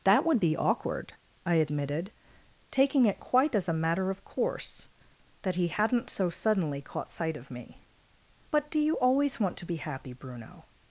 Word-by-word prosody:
That 205 +11 +6
would 320 -7 +4
be 165 -5 +2
awkward, - - -1 0.3
I 175 - +3
admitted, 150 +3 0 0.6
taking 270 -2 +5
it 205 - +1
quite 260 +1 +3
as 195 -3 +1
a - - +2
matter 165 +4 +1
of 195 0 -5
course - - -3 0.6
that 185 -3 0
he 175 -1 +2
hadn't 225 +7 +1
so 185 -3 0
suddenly 170 -7 0
caught - - -6
sight 160 -2 -2
of 130 0 -13
me. 125 -1 -10 0.7
"But 300 -1 +1
do 305 - +1
you 305 +1 +3
always 260 +1 +2
want 195 -5 0
to - - -8
be 170 -1 -3
happy, 135 -4 -6
Bruno?" 125 -3 -11
185 Hz, 175 wpm, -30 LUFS, 155-250 Hz, 0.7 s, That